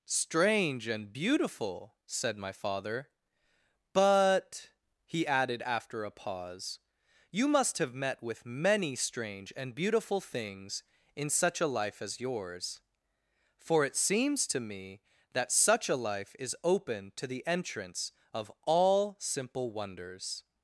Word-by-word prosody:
"Strange 160 - +3
and 105 -3 -5
beautiful!" 300 - -1
said 105 - -2
my 95 -1 -7
father. 100 0 -5 0.8
"But," 195 0 +5 0.3
he 165 -1 -1
added, 130 -3 +2
after 115 -2 -3
a 105 - -9
pause, 90 +1 -8 0.5
"you 250 +11 +2
must 270 -10 +4
have 135 -7 -1
met 135 -1 -3
with 115 +1 -8
many 160 - +2
strange 100 -6 -3
and 130 -3 -8
beautiful 200 +1 +1
things 100 - -7 0.3
in 145 +1 -3
such 175 +4 +4
a 165 - +3
life 105 -6 -3
as 105 +3 -6
yours; 90 -8 -5 0.8
for 160 -3 +3
it 135 - -2
seems 260 +8 +4
to - - 0
me 95 -2 -11 0.3
that 125 0 0
such 220 - +7
a 135 - +2
life 100 -3 -5
is 130 -2 -3
open 170 - 0
to 140 - -5
the 130 +2 -8
entrance 165 - -3 0.2
of 110 -1 -6
all 195 +5 +4
simple 130 -5 -3
wonders. 95 -3 -8
130 Hz, 135 wpm, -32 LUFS, -, 0.8 s, such